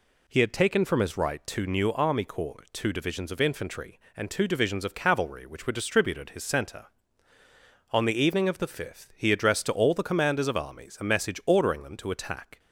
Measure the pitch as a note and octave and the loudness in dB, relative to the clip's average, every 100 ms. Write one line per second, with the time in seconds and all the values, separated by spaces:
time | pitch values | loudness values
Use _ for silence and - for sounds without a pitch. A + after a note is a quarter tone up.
0 | _ _ _ B2+ A#2 - G3 G3 F#3+ C#3+ | _ _ _ 2 2 4 2 4 2 2
1 | F#2 F#2+ D2+ D2+ - - F#2+ F#2+ G#2 A2+ | 2 2 -2 -2 -6 -4 0 2 2 2
2 | D#3 C3 F#2+ - D2+ - - - A2 F2+ | 0 0 -2 -4 -6 -8 -16 -4 -2 -2
3 | F2+ E2+ F2 F#2+ D3 C#3 F#2 - B1+ _ | -4 -6 -8 0 0 0 -8 -8 -12 _
4 | _ - G#2 - G3+ D#3+ G#2 G2 F#2+ - | _ -10 -8 -2 -2 0 0 0 -6 -2
5 | F3+ D#3+ D#2+ C2 B1+ D#2+ - A2+ - A3+ | 2 2 0 -6 -14 -8 -6 -4 0 2
6 | C#3 E2 - - - C#3 A2+ G#2 - _ | 2 -4 -10 -12 -2 -2 -2 -12 -20 _
7 | _ _ _ _ _ _ _ _ _ A2+ | _ _ _ _ _ _ _ _ _ 2
8 | A2+ A2+ D3+ F#3 F#3+ F3 - - C#2+ - | 2 2 2 2 0 -2 -6 -6 -12 -12
9 | - - A2 G2+ G#2+ G#2 - G#2 A#2+ E3+ | -20 -2 2 4 4 2 0 2 2 2
10 | - F3+ D3 C#3+ C#3 G#2+ C#2+ B1+ - - | 0 2 2 0 0 -2 -4 -12 -20 -6
11 | G#2 G#2+ - G2 - F#3+ B2+ D2 C#2 G2+ | 0 0 0 -4 2 4 4 -2 -8 -8
12 | G2 F#2 - C2+ - - _ | -6 -6 -6 -10 -10 -20 _